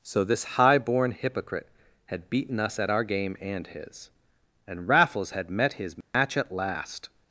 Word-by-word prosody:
So 100 Hz, -, 0 dB
this 115 Hz, +2 st, +1 dB
high 130 Hz, +3 st, +8 dB
born 125 Hz, 0 st, +1 dB
hypocrite 130 Hz, +1 st, -6 dB, 0.4 s
had 90 Hz, -1 st, -10 dB
beaten 125 Hz, -1 st, -2 dB
us 110 Hz, 0 st, -2 dB
at 105 Hz, -2 st, -1 dB
our 105 Hz, +2 st, +2 dB
game 100 Hz, -2 st, -3 dB
and 95 Hz, -3 st, -7 dB
his, -, -, -14 dB, 0.6 s
and 90 Hz, 0 st, -10 dB
Raffles -, -, +5 dB
had 95 Hz, -3 st, -6 dB
met 125 Hz, +10 st, +1 dB
his 95 Hz, -6 st, -9 dB
match -, -, 0 dB
at -, -, -1 dB
last! 95 Hz, 0 st, -6 dB
105 Hz, 175 wpm, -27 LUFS, 95-125 Hz, 0.6 s, high